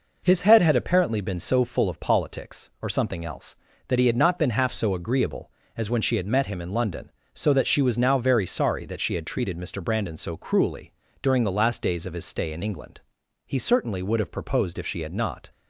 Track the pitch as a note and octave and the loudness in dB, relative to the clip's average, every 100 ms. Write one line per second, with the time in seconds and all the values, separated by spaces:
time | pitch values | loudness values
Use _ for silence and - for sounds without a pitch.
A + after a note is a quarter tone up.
0 | _ _ - F#3 G3+ A3+ E3+ C3 - F3+ | _ _ 2 4 8 6 6 2 2 2
1 | D3 A2 F#2+ F2+ - B2+ A#2+ - G2 E2+ | 2 -2 -2 -4 0 2 2 0 0 -2
2 | - G#2+ D#2 - - - - _ G#2 - | 0 0 0 -10 -8 -10 -10 _ -2 -2
3 | A2+ F2 E2 C#2 - - _ _ - B2 | -2 -4 -6 -6 -10 -12 _ _ -2 2
4 | B2 A#2 D#3+ F3 C#3+ A#2 C3 - A2 F2+ | 2 4 2 2 0 0 -2 0 0 -2
5 | F2 C3 F2+ C2+ - _ _ - G#2 A2+ | -2 0 0 -4 -12 _ _ -6 -2 0
6 | - A2 F#2 B2+ A2+ F#2 F2 G#2+ A#2+ C#2+ | 0 -2 0 0 0 -4 -4 -2 -2 -4
7 | G#1 _ _ - D#3 C3+ B2 - B2+ A#2 | -12 _ _ -2 2 4 2 2 2 2
8 | B2+ C3+ B2 A#2+ F#2 - C#3 D2+ D#2 E2+ | 2 2 2 2 2 0 0 0 -6 -6
9 | - F#2 D#2 - G#2 F2 F2+ G2 F2+ A2 | -2 -4 -4 -2 -2 -2 -6 -4 -2 -2
10 | F#2 D#2+ - E2 - G3+ A2 C2+ - _ | -2 -4 -6 -6 0 2 2 -2 -12 _
11 | _ _ C#3 C3 A2 F#2+ A2+ A#2 G2+ F2 | _ _ 0 2 2 2 0 0 -2 -2
12 | F2+ E2 - - E2 D#2+ G#2 E2 A#1+ - | -4 -4 -4 -2 -4 -2 -4 -4 -10 -18
13 | _ _ _ _ _ C3 - B3 A#2+ F#2+ | _ _ _ _ _ -2 2 0 0 -4
14 | F#2+ A2+ A#2+ - - C3+ F#2+ F2 E2+ F2 | 0 0 0 -6 -2 0 0 -4 -6 -6
15 | D#2 F#2+ G#2+ A#1+ - _ | -6 -4 -4 -6 -16 _